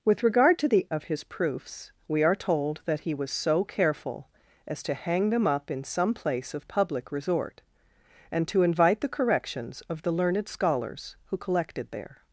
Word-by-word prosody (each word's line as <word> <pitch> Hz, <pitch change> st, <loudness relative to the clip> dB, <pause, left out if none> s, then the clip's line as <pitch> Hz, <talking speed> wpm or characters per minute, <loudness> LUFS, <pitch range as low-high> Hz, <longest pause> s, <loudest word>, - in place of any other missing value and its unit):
With 215 Hz, +2 st, +3 dB
regard 250 Hz, +9 st, +7 dB
to 300 Hz, -, +3 dB
the 210 Hz, -9 st, +4 dB
of 155 Hz, -1 st, -3 dB
his 155 Hz, -4 st, -4 dB
proofs -, -, -5 dB, 0.2 s
we 155 Hz, 0 st, +2 dB
are 165 Hz, +4 st, +6 dB
told 150 Hz, -6 st, -1 dB
that 155 Hz, -2 st, -1 dB
he 160 Hz, -, -2 dB
was 140 Hz, -2 st, -4 dB
so 160 Hz, +6 st, +2 dB
careful 175 Hz, -7 st, -1 dB, 0.4 s
as -, -, -6 dB
to -, -, -2 dB
hang 180 Hz, +5 st, 0 dB
them 230 Hz, -1 st, +2 dB
up 145 Hz, -3 st, 0 dB
in 135 Hz, 0 st, -4 dB
some 180 Hz, +10 st, 0 dB
place 125 Hz, -6 st, -3 dB
of 145 Hz, -, -9 dB
public 155 Hz, -11 st, -1 dB
resort, 145 Hz, +4 st, -2 dB, 0.7 s
and 165 Hz, 0 st, 0 dB
to 190 Hz, -3 st, +4 dB
invite 170 Hz, +3 st, +5 dB
the 285 Hz, -, -3 dB
corrections 215 Hz, -, -1 dB
of 165 Hz, -2 st, -6 dB
the 170 Hz, -, 0 dB
learned 180 Hz, +4 st, +1 dB
scholars 145 Hz, -, -2 dB
who 190 Hz, -, -4 dB
collected 180 Hz, -3 st, -3 dB
there. -, -, -11 dB
170 Hz, 185 wpm, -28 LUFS, 150-200 Hz, 0.7 s, regard